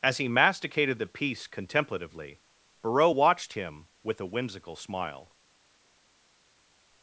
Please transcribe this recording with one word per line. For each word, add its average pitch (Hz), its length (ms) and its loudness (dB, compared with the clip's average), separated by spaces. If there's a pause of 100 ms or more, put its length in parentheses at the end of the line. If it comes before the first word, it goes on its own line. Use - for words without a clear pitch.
As 131 140 2
he 139 100 -2
masticated 139 720 2
the 110 80 -4
piece 135 400 -6
contemplatively, 85 920 -4 (400)
Barreau 135 300 4
watched 156 460 4
him 82 360 -8 (140)
with 107 180 -4
a 95 60 -4
whimsical 95 500 -6
smile. 85 580 -8 (1700)